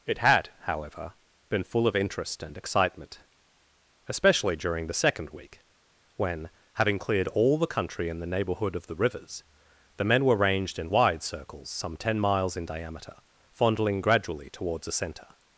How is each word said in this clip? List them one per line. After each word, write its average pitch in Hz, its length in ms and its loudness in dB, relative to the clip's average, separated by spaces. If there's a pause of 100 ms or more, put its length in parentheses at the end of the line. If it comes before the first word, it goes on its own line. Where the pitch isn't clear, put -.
It 113 120 -2
had, 117 320 4 (120)
however, 78 520 -6 (360)
been 98 140 0
full 117 240 2
of 101 80 2
interest 98 480 -2
and - 140 -12
excitement, - 640 0 (880)
especially 107 480 2
during 82 320 -2
the 85 60 -6
second - 360 0
week, - 320 -18 (540)
when, 85 340 -2 (240)
having 104 240 2
cleared 95 300 0
all 127 300 4
the 165 80 0
country 87 420 -4
in 82 120 -4
the 85 60 -6
neighbourhood 90 500 -2
of 85 100 -6
the 82 100 -10
rivers, - 480 -2 (540)
the 98 60 -2
men 120 200 4
were 127 120 6
ranged 98 440 0
in 82 120 -6
wide 95 340 4
circles - 480 -10
some 82 260 -8
ten 110 220 0
miles 98 360 2
in 85 100 -6
diameter, 82 500 -10 (360)
fondling 107 500 2
gradually 87 480 0
towards 82 380 -6
a - 40 -6
centre. - 440 -6 (220)